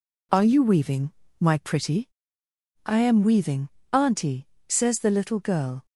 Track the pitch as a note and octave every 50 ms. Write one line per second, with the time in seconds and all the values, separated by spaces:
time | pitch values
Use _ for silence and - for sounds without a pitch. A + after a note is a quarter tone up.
0 | _ _ _ _ _ _ F#3+ F#3+ G#3 A3+ B3 D4 C4+ A3 G3 D#3+ C3+ - C3+ C3+
1 | C#3 D#3 _ - - - _ _ E3+ E3 D#3 D3+ _ - - D3 - - D3+ G3+
2 | B3+ _ _ _ _ _ _ _ _ _ _ _ _ _ _ _ _ - A3 A3
3 | A#3+ B3 A#3 G#3+ G3 A3 A3+ G#3+ E3 D#3 C#3 C3+ C#3 - _ - _ _ - C4+
4 | C#4+ C#4 A3 - - D3 C3 B2+ - _ _ _ _ _ - - A#3+ A#3+ A#3 -
5 | - G#3+ G3+ G3+ G3 - A3+ G#3 - - F#3 D#3 C3+ C3 B2+ C3 _ _ _